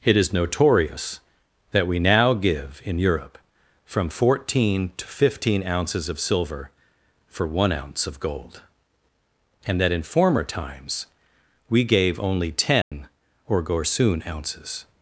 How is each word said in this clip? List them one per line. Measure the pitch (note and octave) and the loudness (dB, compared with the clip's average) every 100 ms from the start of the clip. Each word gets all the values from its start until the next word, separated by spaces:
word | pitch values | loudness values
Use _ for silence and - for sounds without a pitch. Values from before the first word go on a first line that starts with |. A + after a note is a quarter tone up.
It | B2 G#2 | 4 4
is | F2+ | 2
notorious, | F2+ E2+ - D3 G#2+ D#2 - - - _ _ _ _ _ | 0 -2 2 4 4 0 -6 -12 -14 _ _ _ _ _
that | G#2 | -2
we | F2+ F2 | 0 0
now | F2+ G#2+ A#2+ | 4 6 4
give | A#2 F#2+ D2 C#2 - | 2 0 -2 -6 -12
in | - E2+ | -6 0
Europe | F#2 D#2 - - _ _ _ _ | 0 0 -6 -20 _ _ _ _
from | _ G#2+ F2 | _ -4 -4
fourteen | - A#2+ C3+ - C3+ G#2+ F#2+ F#2 - | 0 2 2 -2 0 2 0 -2 -8
to | - | -16
fifteen | - C#3 - A#2 G2+ F#2 | 0 0 2 -2 0 0
ounces | F2+ E2+ F#2+ E2 | -2 -2 -4 -6
of | D2 | -6
silver | - F#2 D#2 C#2+ C#2 _ _ _ _ _ _ | -2 0 0 -8 -14 _ _ _ _ _ _
for | - E2 | -6 -4
one | E2 G2+ | 0 0
ounce | D#2 C#2+ C#2+ - | 0 -6 -8 -8
of | D2 | -6
gold; | D#2+ C#2 - - _ _ _ _ _ _ _ _ _ _ - | -6 -8 -12 -20 _ _ _ _ _ _ _ _ _ _ -4
and | F2+ | 0
that | F2+ | 0
in | E2+ | 0
former | - D#3+ F#3 B2 D2 | -2 2 2 2 -2
times | - C#2+ C#2 C#2 - - _ _ _ _ _ _ | -8 -8 -12 -12 -12 -12 _ _ _ _ _ _
we | A2+ | 0
gave | A#2 G#2+ F#2 E2+ | 6 4 4 0
only | G2 F#2+ E2+ | -2 0 -2
ten | D#2 - C3+ - C#2+ C#2 _ _ _ - | -2 2 2 0 -10 -16 _ _ _ -2
or | G2 | -2
gorsoon | D#2+ E2 D2+ - A#2+ E2+ | 0 -2 -2 0 2 0
ounces. | F2 D#2+ D2 - - - - _ | -4 -8 -10 -12 -12 -14 -14 _